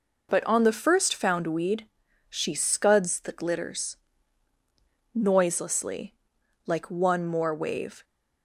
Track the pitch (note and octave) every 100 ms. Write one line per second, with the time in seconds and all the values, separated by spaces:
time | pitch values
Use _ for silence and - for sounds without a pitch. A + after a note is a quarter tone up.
0 | _ _ _ F#3+ - A3+ A3+ A3 - F#4
1 | - - G3+ F3 D#3+ D#3+ F3 A3 - _
2 | _ _ _ - - D3 - - G3+ G#3
3 | F3+ - - - E3 E3+ E3+ F#3 - -
4 | _ _ _ _ _ _ _ _ _ _
5 | _ A3+ G3 F#3+ F3 - - - - F#2+
6 | G3+ _ _ _ _ _ - E3 - F3
7 | F3+ F3 E3+ E3 D#3+ D#3 D#3+ C#3+ - -
8 | _ _ _ _